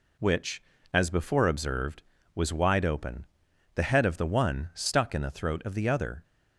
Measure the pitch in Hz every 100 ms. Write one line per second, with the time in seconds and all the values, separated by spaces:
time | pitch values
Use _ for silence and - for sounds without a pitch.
0 | _ _ 104 85 - - _ _ _ 90
1 | 87 87 - 143 101 73 78 64 67 -
2 | _ _ _ - 80 80 90 98 87 76
3 | 65 62 - _ _ _ _ - 87 135
4 | 113 82 82 110 110 67 78 - - 143
5 | 127 80 69 - 85 80 107 101 110 139
6 | 65 62 _ _ _